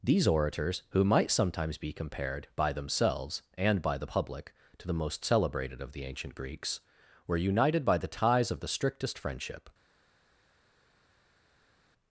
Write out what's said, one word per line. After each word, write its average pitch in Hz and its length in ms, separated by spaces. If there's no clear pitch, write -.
These 143 240
orators, 78 600
who 95 140
might 107 260
sometimes 82 480
be 78 160
compared, 71 600
by 76 180
themselves, 71 720
and 95 280
by 73 160
the - 80
public, - 500
to - 80
the 87 60
most 78 320
celebrated 67 560
of 67 100
the 69 140
ancient - 320
Greeks, 67 420
were 85 100
united 120 480
by 92 140
the - 80
ties 120 460
of 71 80
the 71 80
strictest - 500
friendship. - 500